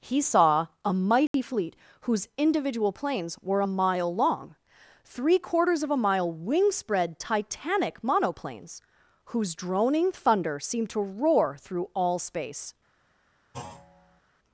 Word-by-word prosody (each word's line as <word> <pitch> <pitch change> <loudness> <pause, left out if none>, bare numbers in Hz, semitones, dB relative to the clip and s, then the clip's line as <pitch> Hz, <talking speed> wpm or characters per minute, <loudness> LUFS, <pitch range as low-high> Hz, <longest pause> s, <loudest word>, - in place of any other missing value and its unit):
He 265 +3 -1
saw 165 - +5 0.2
a 205 - 0
mighty 245 +9 +2
fleet 205 -10 -4 0.3
whose 225 -4 -1
individual 275 -8 +1
planes 195 - -5
were 195 +2 0
a 200 - +1
mile 185 -3 0
long, - - 0 0.5
three 320 +9 +2
quarters 340 -2 +1
of 300 - -3
a 290 - +2
mile 195 -7 +1
wingspread 205 - 0
titanic 235 - -2
monoplanes, 390 - -2 0.5
whose 210 -8 -2
droning 235 - +1
thunder 185 - +1
seemed 225 +7 -3
to 215 - -2
roar 205 - +2
through 175 +4 -6
all 180 -1 0
space. - - -7
215 Hz, 120 wpm, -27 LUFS, 185-290 Hz, 0.5 s, saw